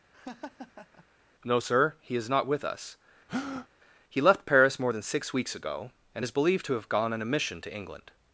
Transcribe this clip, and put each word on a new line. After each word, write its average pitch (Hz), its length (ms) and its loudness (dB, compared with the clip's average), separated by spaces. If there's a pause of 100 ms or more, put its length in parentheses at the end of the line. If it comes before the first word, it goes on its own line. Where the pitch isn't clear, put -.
(1400)
"No, 120 160 2
sir, 135 400 2
he - 160 -4
is 113 140 -4
not 131 180 2
with 143 160 0
us; - 320 -8 (1120)
he - 100 -2
left 180 260 4
Paris 135 360 6
more 123 100 2
than 110 140 -4
six - 280 -4
weeks - 220 -2
ago 78 380 -8 (240)
and 123 100 -4
is 120 80 -4
believed 170 360 0
to 139 80 -2
have 110 140 -4
gone 113 240 2
on 113 80 -4
a 110 60 -4
mission 123 360 -2
to - 120 -10
England." 90 380 -12 (220)